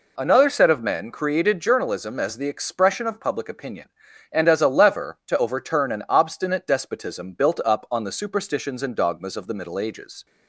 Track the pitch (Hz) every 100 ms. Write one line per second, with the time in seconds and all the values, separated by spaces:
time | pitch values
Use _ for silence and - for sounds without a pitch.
0 | _ - 139 233 285 - 170 139 113 85
1 | 107 - 147 151 175 190 208 254 147 98
2 | 110 123 113 113 139 - - - 190 190
3 | 226 214 131 107 113 - 135 92 - _
4 | _ - _ 156 160 160 147 139 202 175
5 | 76 - - 143 117 127 - 156 135 107
6 | - 139 165 - 185 180 - 131 - 110
7 | 92 85 90 87 143 - 117 110 - 117
8 | 104 - 208 202 - 139 - 127 131 107
9 | 87 85 92 104 92 104 85 92 110 -
10 | - - - _